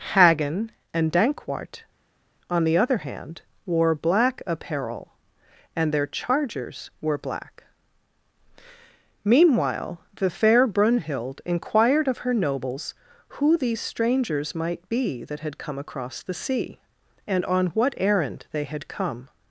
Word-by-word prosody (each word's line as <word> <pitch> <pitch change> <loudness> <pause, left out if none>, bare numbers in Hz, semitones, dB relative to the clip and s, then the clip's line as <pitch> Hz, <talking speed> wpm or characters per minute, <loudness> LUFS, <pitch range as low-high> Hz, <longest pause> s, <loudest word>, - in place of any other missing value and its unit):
Hagen 175 +3 +6 0.2
and 160 -1 +2
Dankwart, 220 - -1 0.7
on 175 -1 +1
the 160 0 +3
other 245 +6 +3
hand, 160 +1 -10 0.2
wore 165 -2 +3
black 215 - +2
apparel, 160 -5 -5 0.6
and 160 -1 +1
their 145 -1 +1
chargers 250 - -3
were 155 -2 -1
black. - - -8 1.6
Meanwhile 240 - +4
the 190 -2 0
fair 225 +8 +5
Brunhild 160 - 0
inquired 225 - +3
of 260 -2 0
her 250 - -1
nobles 135 - -2 0.3
who 300 +3 +3
these 240 -7 -2
strangers 230 - -1
might 170 +2 -4
be 230 - -2
that 150 0 -8
had 155 -2 -7
come 140 -2 -6
across 130 -3 -8
the 185 - -6
sea, 260 +8 -3 0.5
and 185 -3 0
on 185 0 +2
what 235 - +1
errand 195 -7 0
they 150 - -2
had 145 0 -7
come. 125 +2 -5
175 Hz, 125 wpm, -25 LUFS, 150-230 Hz, 1.6 s, Hagen